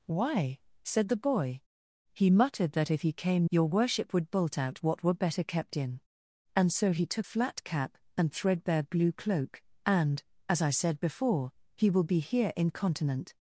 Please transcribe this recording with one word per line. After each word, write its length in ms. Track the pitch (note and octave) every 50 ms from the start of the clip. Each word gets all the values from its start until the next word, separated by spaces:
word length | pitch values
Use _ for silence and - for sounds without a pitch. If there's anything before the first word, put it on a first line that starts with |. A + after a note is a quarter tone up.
| _
"Why," 520 | - D#3+ E3+ A3 D4 D#4+ G#3 D3 B2+ C3+ _ _ - - - _
said 260 | - - G#3+ G#3+ G3
the 60 | B3
boy, 460 | G#3 - C#4+ C4+ G3+ C#3 B2+ B2+ C3 _ _ _ _ _ _ _ _ _ _ _
"he 160 | - G3+ F#3
muttered 440 | F#3 G3 B3 C#4 - - F#3 D3+ -
that 180 | D#3+ D3+ -
if 100 | D#3+ D3+
he 120 | - D#3+ D3+
came 360 | - - F3+ F#3 F3+ E3+ E3
your 180 | F3 E3 E3
worship 460 | D#3 D#3+ G#3 A3+ A#3+ - - - - -
would 180 | - D#3+ -
bolt 260 | - G3 F3 D3+ -
out 240 | D3 C3+ C3 C3 -
what 220 | - D#3+ - - -
were 100 | F3 F3+
better 300 | - F#3+ E3+ - - E3
kept 340 | - - E3+ - _ -
in; 220 | D3+ C3+ B2 B2+ C3 _ _ _ _ _ _ _ _ _ _ _
and 180 | F#3+ F#3 F3 -
so 180 | - G#3+ F#3+
he 140 | E3+ D#3+ F3
took 220 | - - A3+
flat 440 | G3+ - - A3+ A#3+ C4+ - - _
cap, 340 | - E3 D3 C3+ - _ _ _ - _
and 160 | - E3+ D3
threadbare 520 | - - - G3 F#3 E3+ - - E3 D#3 D3
blue 280 | _ - E3+ E3+ E3+
cloak, 500 | - - - G#3+ G3 D#3 C3+ - - - _ - - - _
and, 380 | G#3 G3 F3+ D#3 D3 C#3+ C#3 _ _ _ _ _ -
as 140 | F3+ D#3
I 80 | E3+ D3
said 300 | C3+ - - E3+ D#3 -
before, 520 | - D#3+ - - C4 B3+ G3 C#3+ B2+ B2+ _ - - _ _
he 140 | - G#3+ G3+
will 140 | F3 F#3+ E3+
be 160 | D#3+ F3+ E3
here 320 | D3 - - B3 A#3 F3 -
incontinent." 760 | F3 E3+ E3+ - - G3 F#3 D3+ - D#3 C#3 C3+ C3 - - - _ _ _